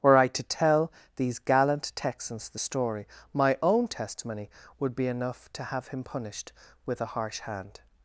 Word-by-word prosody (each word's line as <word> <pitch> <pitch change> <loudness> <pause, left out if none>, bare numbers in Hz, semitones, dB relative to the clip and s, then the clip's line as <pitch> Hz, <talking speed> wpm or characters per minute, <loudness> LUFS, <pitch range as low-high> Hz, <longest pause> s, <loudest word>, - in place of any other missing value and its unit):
were 135 -1 +10
I 130 -1 +9
to - - -2
tell 160 0 +4 0.3
these 125 -3 0
gallant 135 +2 +4
Texans 115 -2 -5
the 110 - -10
story, 110 -3 -1 0.3
my 135 -2 +5
own 225 +8 +5
testimony 110 - -7 0.3
would 135 -4 -1
be 130 -1 +1
enough 125 0 -4
to - - -7
have 130 -2 -5
him 130 -2 -7
punished 115 -6 -7 0.3
with 125 -1 -3
a 115 - -4
harsh 110 -2 -3
hand. 100 -4 -9
125 Hz, 170 wpm, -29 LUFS, 110-135 Hz, 0.3 s, were